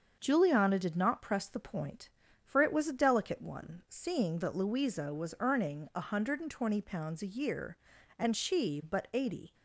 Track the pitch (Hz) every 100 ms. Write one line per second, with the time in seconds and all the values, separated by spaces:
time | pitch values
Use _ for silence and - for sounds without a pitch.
0 | _ _ - 311 370 247 196 196 180 165
1 | 190 - - 196 - 233 - 185 147 -
2 | - _ _ _ _ 269 294 302 302 254
3 | 269 240 - - 160 139 - 175 _ -
4 | - 359 180 165 160 175 196 247 277 175
5 | 143 147 165 - 247 269 156 147 156 -
6 | - 208 220 285 330 - 226 208 - 180
7 | 156 160 196 214 285 156 - - _ -
8 | _ - 233 226 - 370 202 147 156 196
9 | - 240 262 175 - _